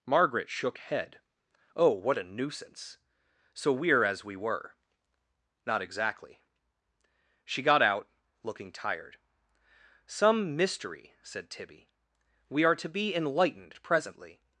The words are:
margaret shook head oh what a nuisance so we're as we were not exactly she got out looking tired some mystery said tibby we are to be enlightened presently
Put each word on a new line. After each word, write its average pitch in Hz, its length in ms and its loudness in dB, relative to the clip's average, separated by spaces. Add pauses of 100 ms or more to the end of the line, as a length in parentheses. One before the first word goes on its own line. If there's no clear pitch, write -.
margaret 131 440 2
shook - 300 -4
head - 400 -6 (560)
oh 165 160 6
what 110 260 0
a 101 60 -6
nuisance 117 760 -10 (560)
so - 180 0
we're 135 320 4
as 101 200 0
we 101 120 -10
were 104 400 -6 (920)
not 110 160 -2
exactly 95 600 -6 (1040)
she - 160 -4
got 147 200 6
out 104 260 4 (360)
looking 101 280 -10
tired 85 460 -8 (880)
some 214 500 2
mystery 123 680 -4
said - 280 -12
tibby - 400 -16 (600)
we 143 140 2
are 165 120 4
to 165 140 -8
be 196 260 -4
enlightened 143 680 0
presently 90 580 -2 (180)